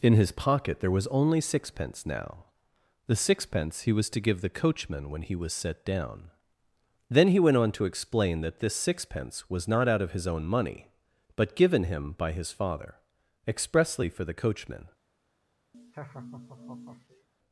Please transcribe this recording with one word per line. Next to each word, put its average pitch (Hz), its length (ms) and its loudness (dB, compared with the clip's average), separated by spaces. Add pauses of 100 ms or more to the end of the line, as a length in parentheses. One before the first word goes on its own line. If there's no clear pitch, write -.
In 117 120 8
his 107 180 6
pocket - 500 0
there 92 140 0
was 98 160 2
only 151 320 2
sixpence - 680 -6
now, 65 380 -8 (640)
the 123 80 4
sixpence - 640 -2
he 117 100 2
was 107 180 2
to 113 100 -4
give 101 220 0
the 92 80 -2
coachman 73 600 -4
when 78 120 -8
he 92 120 -6
was 85 180 -4
set - 320 -6
down. 85 460 -6 (800)
Then 156 200 6
he 190 120 6
went 156 160 6
on 113 160 4
to 107 120 -2
explain 90 580 0
that 82 180 -4
this 107 160 -2
sixpence - 760 -6
was 92 160 -4
not 117 220 2
out 110 140 2
of 85 100 -4
his 90 140 -4
own 80 180 -2
money, 92 440 -2 (460)
but - 220 0
given 170 280 6
him 78 280 -4
by 82 180 -2
his 85 220 -6
father, - 440 -6 (520)
expressly 156 600 0
for 87 160 -6
the 82 100 -6
coachman. - 540 -4 (2750)